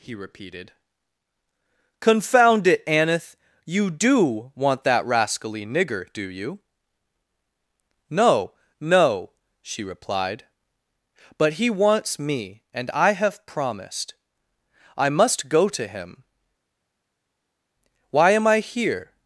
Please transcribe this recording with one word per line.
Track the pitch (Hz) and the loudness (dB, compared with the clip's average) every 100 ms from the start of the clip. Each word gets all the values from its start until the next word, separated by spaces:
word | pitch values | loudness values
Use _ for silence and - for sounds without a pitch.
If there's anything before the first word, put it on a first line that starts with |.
he | - | -14
repeated. | 110 95 - 95 87 92 _ _ _ _ _ _ _ _ _ _ _ _ _ | -14 -14 -16 -16 -16 -18 _ _ _ _ _ _ _ _ _ _ _ _ _
"Confound | 226 220 - 247 233 220 | 2 2 4 4 6 4
it, | 185 160 - | 2 2 2
Aneth, | 156 160 165 - _ _ _ | 0 2 -2 -6 _ _ _
you | - 185 202 | -6 -2 -2
do | 151 233 277 156 107 127 | 0 2 4 2 -2 -10
want | - 139 131 | -4 -2 0
that | 135 117 | 0 0
rascally | 117 117 107 - 110 107 | 2 0 0 -4 -8 -10
nigger, | 104 143 180 101 - | -6 -4 -4 -6 -8
do | - 95 | -10 -10
you?" | 92 110 202 _ _ _ _ _ _ _ _ _ _ _ _ _ _ _ | -10 -10 -12 _ _ _ _ _ _ _ _ _ _ _ _ _ _ _
"No, | 156 233 123 92 _ _ _ | 2 4 4 -2 _ _ _
no!" | 156 185 151 98 95 _ _ _ | 2 4 4 0 -8 _ _ _
she | - - | -14 -10
replied; | 98 87 - 98 92 113 _ _ _ _ _ _ _ _ _ _ | -10 -12 -6 -4 -4 -6 _ _ _ _ _ _ _ _ _ _
"but | 156 | 0
he | 156 240 | 2 -2
wants | 190 208 214 - - | 2 2 2 -2 -8
me, | 147 139 98 107 _ | -6 -6 -8 -16 _
and | 123 123 | -10 -8
I | 143 180 | 0 0
have | 196 208 - | 2 -2 -4
promised; | - - 135 101 95 - - _ _ _ _ _ _ _ _ - | -12 -6 -6 -6 -12 -12 -12 _ _ _ _ _ _ _ _ -4
I | 139 | -2
must | 151 240 - 131 | 2 2 0 0
go | 156 196 | 2 2
to | - 104 | -2 -10
him. | 101 87 - _ _ _ _ _ _ _ _ _ _ _ _ _ _ _ _ _ _ _ | -10 -14 -18 _ _ _ _ _ _ _ _ _ _ _ _ _ _ _ _ _ _ _
Why | 143 175 | 4 4
am | 214 220 | 4 2
I | 220 | 2
here? | - 240 202 92 - _ | 0 -4 -2 -4 -8 _